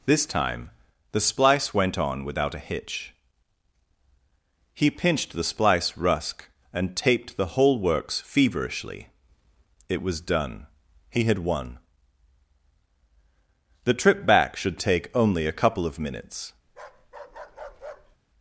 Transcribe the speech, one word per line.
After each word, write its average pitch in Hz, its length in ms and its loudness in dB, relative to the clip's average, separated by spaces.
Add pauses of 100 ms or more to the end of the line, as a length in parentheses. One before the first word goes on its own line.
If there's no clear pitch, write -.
This 156 200 2
time 60 460 -4 (400)
the - 80 -2
splice 135 540 2
went 92 240 2
on 69 280 -2
without 73 300 -4
a 73 100 -12
hitch. - 480 -10 (1600)
He 147 160 2
pinched - 440 0
the 82 100 -2
splice 98 540 0
rusk 80 480 -2 (280)
and 92 220 -2
taped - 420 0
the 95 100 -2
whole 131 320 2
works 85 460 -2
feverishly. 67 840 -2 (800)
It 87 120 -2
was 82 200 -4
done; 69 440 -2 (420)
he 120 180 0
had 107 140 2
won. 69 380 -4 (2000)
The 123 100 2
trip 196 320 2
back 90 300 6
should 90 240 -4
take 90 340 0
only 101 320 2
a 78 120 -2
couple 98 280 0
of 80 140 -6
minutes. - 540 -6 (1900)